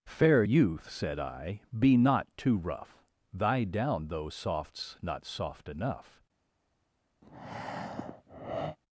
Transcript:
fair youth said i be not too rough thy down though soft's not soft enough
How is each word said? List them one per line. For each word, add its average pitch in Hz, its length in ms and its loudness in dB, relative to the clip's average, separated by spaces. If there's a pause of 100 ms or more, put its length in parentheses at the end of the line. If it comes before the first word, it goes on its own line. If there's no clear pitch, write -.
fair 151 360 6
youth 104 480 4
said 73 300 -4
i 71 440 -8 (140)
be 127 200 6
not 123 400 4
too 127 180 2
rough 85 480 -6 (300)
thy 110 320 0
down 95 420 -2
though 78 220 -6
soft's - 720 -6
not 80 240 -6
soft - 420 -8
enough - 560 -8 (2750)